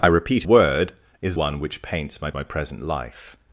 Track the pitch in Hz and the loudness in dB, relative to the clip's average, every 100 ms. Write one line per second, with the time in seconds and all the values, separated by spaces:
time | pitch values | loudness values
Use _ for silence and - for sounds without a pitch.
0 | 90 85 - 127 85 117 80 69 87 _ | 4 4 2 -2 6 6 6 2 -2 _
1 | _ _ - 80 73 71 73 - - 87 | _ _ -4 -2 -2 -4 -8 -10 -8 -6
2 | 73 - 76 69 69 78 73 - 73 73 | -6 -8 -8 -8 -6 -6 -6 -8 -6 -6
3 | 60 - - - _ | -8 -16 -20 -20 _